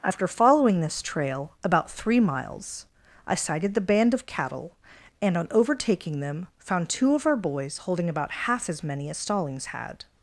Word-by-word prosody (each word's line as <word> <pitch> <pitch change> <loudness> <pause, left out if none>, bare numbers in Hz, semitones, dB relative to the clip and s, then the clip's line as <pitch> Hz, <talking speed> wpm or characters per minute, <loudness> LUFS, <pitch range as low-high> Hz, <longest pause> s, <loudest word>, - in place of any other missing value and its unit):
After 185 0 0
following 235 - +6
this 155 -1 -3
trail 140 -1 -4
about 180 -5 +2
three 230 +3 +2
miles, 225 - -2 0.4
I - - +1
sighted 175 +6 -2
the 230 - +3
band 215 +5 +4
of 255 - -6
cattle, - - -6 0.5
and 195 -4 +2
on 170 -2 -2
overtaking 220 - +1
them, 145 +6 -6
found 180 -3 -2
two 260 +9 +3
of 300 0 +1
our 300 - +5
boys 145 - -4
holding 175 -2 -2
about 155 -3 -3
half 240 0 -1
as 175 -3 -6
many 145 -1 -6
as - - -7
Stallings 150 -11 -3
had. - - -10
185 Hz, 175 wpm, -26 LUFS, 155-230 Hz, 0.5 s, following